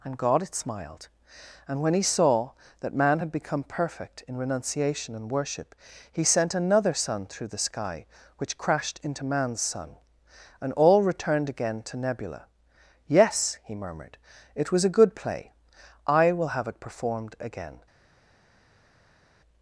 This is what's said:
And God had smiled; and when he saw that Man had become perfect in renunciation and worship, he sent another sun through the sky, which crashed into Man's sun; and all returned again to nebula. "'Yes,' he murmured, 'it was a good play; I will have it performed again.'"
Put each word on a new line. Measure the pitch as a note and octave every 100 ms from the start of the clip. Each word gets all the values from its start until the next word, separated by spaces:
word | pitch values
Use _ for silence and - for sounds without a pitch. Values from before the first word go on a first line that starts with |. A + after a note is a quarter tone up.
And | C3+ C3
God | B2 C#3+
had | F#3
smiled; | - - G#2 D2+ - - _ _ - - - -
and | C#3
when | D#3
he | F3+
saw | G3 - D#3+ A#2 B2+ _ - _
that | -
Man | C#3 C#3+ D#3
had | E3
become | D3+ - D3
perfect | C3+ - E3+ - F3+ - -
in | B2+
renunciation | B2+ C3 - D3 C#3+ D3 -
and | A2 A2
worship, | C#3 C#3+ - - - - - -
he | -
sent | D#3+ F#3 E3+
another | F#3 F3+ G#3 G3
sun | D3 - G#2+ F#2+
through | - A2
the | G2+
sky, | - - G2+ E2+ - - - _
which | C#3 -
crashed | - D3+ - -
into | D3+ C3+
Man's | C3+ C#3 B2+ A2+
sun; | - G#2 E2 - _ _ _ - - _
and | C3+
all | - D#3+ G3+
returned | G3 E3 - D3+ C#3+
again | C3 A#2 A2
to | - B2+
nebula. | B2+ A#2+ G2 B1 - _ _ _ _ _ -
"'Yes,' | D#3+ A3 - - -
he | -
murmured, | G#2 F#2+ D#2+ C2 - _ - -
'it | - D3+
was | F3+
a | F#3+
good | F3 G#3+
play; | - B2 D#2 - _ _ _ - _ -
I | D3+ E3+
will | F3 D#3
have | B2+ A2+
it | -
performed | A#2 - A#2+ A2+ A2 -
again.'" | A#2 G2+ E2 B1 _ _ _ _ _ _ _ _ _ _ _ _ _ _ _ _ _ _